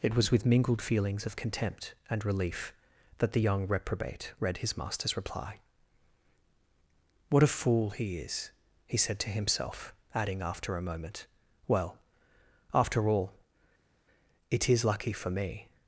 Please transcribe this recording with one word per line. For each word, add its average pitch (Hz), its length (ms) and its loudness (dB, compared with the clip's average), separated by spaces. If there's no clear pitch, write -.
It 113 140 0
was 117 160 4
with 120 160 4
mingled 120 340 4
feelings 101 460 0
of - 80 -8
contempt - 580 -6
and 107 160 -4
relief 95 480 -2
that 110 140 2
the 117 80 4
young 98 280 2
reprobate - 720 -4
read 90 180 -2
his - 200 -4
master's - 400 -6
reply. - 420 -8
'What 143 160 8
a 147 100 6
fool 113 360 2
he 101 320 -4
is!' - 320 -8
he - 120 -2
said 101 220 0
to - 100 -4
himself, - 680 -4
adding 101 260 -2
after 87 360 -4
a 87 100 -4
moment 82 400 -8
'Well, 92 320 0
after 110 340 2
all, 95 240 2
it - 180 2
is 117 160 6
lucky 104 300 0
for - 160 -6
me!' 95 380 -4